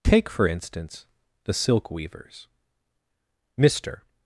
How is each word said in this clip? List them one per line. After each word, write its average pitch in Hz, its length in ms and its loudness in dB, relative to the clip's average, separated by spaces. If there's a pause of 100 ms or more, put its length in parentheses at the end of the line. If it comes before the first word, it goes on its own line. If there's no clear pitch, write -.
Take, 220 260 4
for 101 180 0
instance, 82 580 -8 (380)
the 104 100 -4
silk - 380 0
weavers. - 560 -12 (1080)
Mister. 127 480 2 (220)